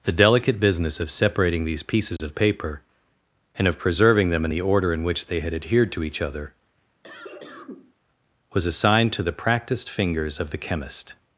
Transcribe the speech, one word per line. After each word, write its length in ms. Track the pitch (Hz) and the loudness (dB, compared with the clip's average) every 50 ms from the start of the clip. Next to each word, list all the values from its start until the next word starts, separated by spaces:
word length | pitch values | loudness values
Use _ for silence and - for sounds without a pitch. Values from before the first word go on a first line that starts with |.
| _ | _
The 80 | - | -2
delicate 480 | 85 85 104 107 117 123 - - 120 98 | 4 6 6 6 6 6 4 2 0 4
business 400 | 104 101 90 82 82 78 - - | 2 2 2 2 -2 -2 -2 -4
of 120 | 85 80 | -6 -6
separating 520 | - - 107 104 - - 95 87 85 82 80 | 0 0 0 2 2 2 0 2 2 0 -2
these 200 | 80 80 76 - | -2 -4 -4 -4
pieces 400 | - - 110 - - - - 80 | -2 -2 -2 0 -2 -6 -6 -8
of 100 | 73 - | -8 -2
paper, 480 | - 107 104 101 - - 80 73 73 _ _ _ _ _ _ _ _ _ _ _ _ _ _ _ | 0 2 2 2 0 -6 -8 -8 -10 _ _ _ _ _ _ _ _ _ _ _ _ _ _ _
and 120 | - 98 | 0 0
of 100 | 92 - | 0 0
preserving 540 | - - 92 85 80 107 117 113 104 95 87 | 0 -2 -2 2 4 6 6 6 6 4 2
them 120 | 85 80 80 | 2 0 0
in 60 | |
the 140 | 80 78 82 | 0 -2 -2
order 320 | 90 98 98 101 92 90 82 | 0 2 2 2 2 0 -2
in 100 | 80 82 | 0 -2
which 240 | 87 85 - - | -2 -2 -4 -4
they 140 | - 90 82 | -4 -4 -4
had 120 | 78 82 80 | -2 -4 -6
adhered 380 | 80 78 80 113 120 117 92 | -6 -4 0 2 2 2 2
to 140 | - 87 80 | -2 -6 -6
each 160 | 78 - - | -6 -4 -4
other, 320 | 85 71 71 73 73 - _ _ _ _ _ _ _ _ _ _ _ - - - - - - - - - - 1077 - - - - - _ _ _ _ _ _ _ _ _ _ _ _ _ | -6 -6 -6 -8 -10 -10 _ _ _ _ _ _ _ _ _ _ _ -20 -20 -18 -16 -16 -16 -16 -18 -18 -18 -18 -16 -16 -18 -18 -20 _ _ _ _ _ _ _ _ _ _ _ _ _
was 140 | - 98 82 | -4 -2 0
assigned 480 | 87 80 - - 104 107 113 113 113 - | 0 -2 2 4 4 6 6 4 2 0
to 80 | - | -2
the 100 | 90 85 | -4 -4
practiced 560 | 78 - - 113 117 120 - - 127 110 - - | -4 -2 0 0 0 0 0 -4 -6 -6 -4 -8
fingers 500 | - - 98 87 82 80 78 76 76 - | -4 -2 0 0 0 -2 -2 -4 -4 -6
of 120 | 80 73 | -6 -6
the 80 | - 78 | -6 -10
chemist. 560 | - - 90 76 69 67 - - - - - _ _ _ _ | -4 -4 -4 -4 -4 -8 -12 -14 -16 -16 -20 _ _ _ _